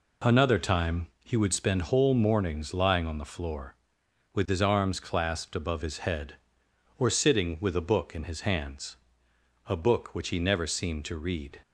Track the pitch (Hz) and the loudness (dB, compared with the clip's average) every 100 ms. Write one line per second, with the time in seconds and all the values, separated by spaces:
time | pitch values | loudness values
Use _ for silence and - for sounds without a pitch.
0 | _ _ 120 123 135 101 - 87 85 85 | _ _ 4 6 6 2 2 0 2 -2
1 | 85 _ - 117 101 - 104 92 82 127 | -4 _ -4 0 0 0 0 0 2 2
2 | 135 127 107 110 92 76 78 90 95 90 | 4 4 4 2 0 -4 -6 0 4 4
3 | 80 78 73 - 87 76 71 _ _ _ | 0 -6 -8 -8 -6 -6 -10 _ _ _
4 | _ _ _ 104 95 92 101 104 95 90 | _ _ _ -4 -2 2 2 2 0 -4
5 | - 92 82 80 - 90 80 82 82 - | -2 -2 0 -4 -6 -6 -4 -4 -4 -4
6 | - 80 76 - _ _ _ _ _ _ | -4 -4 -6 -14 _ _ _ _ _ _
7 | 123 - 156 113 87 80 101 87 82 104 | 0 2 2 2 0 -2 0 0 2 0
8 | - 85 80 80 107 87 71 69 - - | 0 -10 -8 -4 -2 -2 -4 -12 -16 -16
9 | _ _ _ _ _ _ - 92 113 117 | _ _ _ _ _ _ -6 0 2 2
10 | - - - 90 90 98 82 - 90 78 | 0 -8 -4 -2 0 0 -2 -4 -4 -6
11 | 73 82 82 85 71 - _ | -6 -6 -4 -6 -8 -16 _